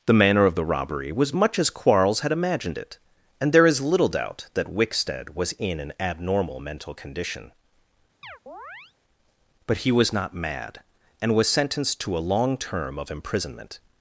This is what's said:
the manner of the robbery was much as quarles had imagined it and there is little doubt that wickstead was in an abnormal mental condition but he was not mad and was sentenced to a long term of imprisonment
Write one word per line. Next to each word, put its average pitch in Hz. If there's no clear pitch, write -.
the 117
manner 101
of 87
the 85
robbery 69
was 139
much 202
as 156
quarles 104
had 147
imagined 160
it -
and 143
there 165
is 143
little 151
doubt 64
that 87
wickstead 71
was 87
in 92
an 73
abnormal 90
mental 76
condition 69
but 113
he 131
was 117
not 95
mad 78
and 110
was 110
sentenced 143
to 90
a 82
long 117
term 71
of 71
imprisonment 73